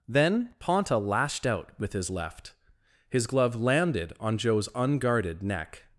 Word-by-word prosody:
Then 190 - +3
Ponta 190 +3 +2
lashed 105 +8 0
out 115 -6 -2
with 105 -2 -5
his 95 -3 -3
left. 85 -4 -8 0.5
His 125 -3 +1
glove 125 -1 +2
landed 130 - +2
on 110 0 -1
Joe's 110 -1 +1
unguarded 120 - 0
neck. 100 -5 -6
115 Hz, 140 wpm, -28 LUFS, 100-140 Hz, 0.5 s, Then